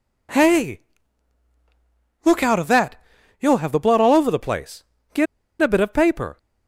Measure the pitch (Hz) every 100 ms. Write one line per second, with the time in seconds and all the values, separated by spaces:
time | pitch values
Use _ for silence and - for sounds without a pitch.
0 | _ _ _ 262 320 339 180 104 _ _
1 | _ _ _ _ _ _ _ _ _ _
2 | _ _ 330 339 254 208 156 247 170 -
3 | _ _ _ _ 277 240 151 151 214 226
4 | 226 302 277 151 - 95 - - _ _
5 | _ - 311 _ _ - 294 196 202 -
6 | 330 320 98 - _ _